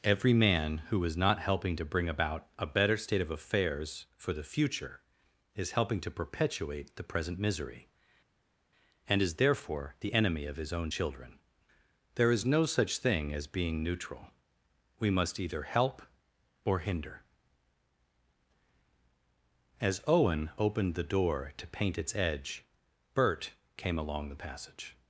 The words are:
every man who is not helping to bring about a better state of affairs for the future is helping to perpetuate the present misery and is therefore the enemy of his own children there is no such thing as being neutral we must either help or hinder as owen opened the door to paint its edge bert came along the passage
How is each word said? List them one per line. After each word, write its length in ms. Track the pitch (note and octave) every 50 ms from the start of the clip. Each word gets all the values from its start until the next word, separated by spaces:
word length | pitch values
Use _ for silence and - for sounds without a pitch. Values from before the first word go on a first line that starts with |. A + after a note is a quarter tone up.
| -
every 300 | G#2 G#2 - - B2+ A#2+
man 460 | A#2 A2 G#2 F#2 D#2+ D#2 D#2 D#2 D#2+ - -
who 140 | A2+ F#2+ F2
is 120 | E2+ D#2+
not 220 | F2 F#2 G2 G#2+
helping 380 | - - - F#2+ F#2 - F#2 E2+
to 100 | D#2+ E2
bring 240 | D2+ - F2+ F2 E2
about 380 | D#2+ - E2 D2+ D#2 D#2+ - _ _
a 80 | - -
better 320 | D2+ - G2 G2+ G2+ A2
state 240 | G#2+ - - G#2+ F#2+
of 80 | F2 D#2
affairs 800 | D#2+ D2+ - - - G2+ F#2 E2 C#2+ C#2+ D#2 D#2 - - - _ _
for 160 | _ - - F2
the 100 | D#2 D2+
future 580 | - - D3 D3+ C3+ - - C#2+ B1+ - - _ _ _ _ _ _ _ _ _ _ _
is 180 | G#2 F#2 - -
helping 260 | A#2 A#2 - A#2 F#2
to 100 | - F2
perpetuate 880 | - - D#2+ - - - D#3 D3 - - - D2 C#2+ D2 C#2+ - _
the 80 | - -
present 340 | - - E2+ D#2 F2 F2+
misery 500 | F2+ G#2 G#2 F#2 D#2 C#2+ A#1+ - - - _ _ _ _ _ _ _ _ _ _ _ _ _ _ _ _ _ _ _ _ _ _ _ _ -
and 140 | G2+ G2
is 120 | G2 F2 D#2+
therefore 600 | - B2+ C#3+ C#3 - - - D#2 D2 C#2+ D2 - _
the 120 | - G2+
enemy 360 | A2 A2+ A2 F#2+ E2 D2+ C#2+
of 100 | C#2+ C#2+
his 160 | D2+ D#2+ D2+
own 180 | E2+ E2+ E2+ D#2+
children 520 | - - F2+ D2+ C#2+ C#2 B1+ B1 - - _ _ _ _ _ _ _ _ _ _ _ _ _ _ _
there 160 | - A#2+ A#2
is 160 | A#2+ G#2+ G2+
no 180 | B2+ C#3+ D#3+ E3
such 340 | D3 - - A2+ - - -
thing 360 | - C3 G#2 D#2+ D2+ D2 D2
as 140 | D2 D2 -
being 340 | - F#2 F2 E2 D#2+ D#2
neutral 480 | D#2 E2+ F2+ F2 - - - - - - _ _ _ _ _ _ _ _ _ _ _ _ _ _
we 100 | A2+ G#2
must 300 | F#2+ F#2 F2 E2+ - -
either 240 | F#2+ E2 E2+ D#2 D#2
help 360 | - - A#2+ B2+ C3+ - - - _ _ _ _ _ _ _ _ _ _ _ _
or 140 | - F#2+ F2+
hinder 460 | E2 G#2 F#2 D#2+ D2+ - - - _ _ _ _ _ _ _ _ _ _ _ _ _ _ _ _ _ _ _ _ _ _ _ _ _ _ _ _ _ _ _ _ _ _ _ _ _ _ _ _ _ _ _ _ _ _ _ _ _ _ _ _
as 200 | A2+ G2 F#2+ - -
owen 460 | - D#3+ F3 C#3+ F#2 D#2+ D2+ D2+ D#2+ - -
opened 340 | G#2+ G#2+ G#2 A2+ G2 F2+ E2
the 100 | F2 E2
door 500 | D#2 F#2 F#2+ F#2 E2+ D2 C2+ C#2 C#2+ - -
to 80 | -
paint 320 | - - - G#2 G2 E2 E2+
its 160 | D#2+ - -
edge 500 | G#2 F#2 E2 D2+ C#2+ C#2 - - - _ _ _ _ _ _ _ _ _ _ _
bert 340 | C3+ C3 G#2 E2 - - - - _ _ _ _
came 220 | - - F#2+ E2+ D#2+
along 320 | D2+ D2+ D2 D2+ D2 C#2+
the 60 | C#2+
passage 600 | - - D2 C#2 - - - - - - - - _ _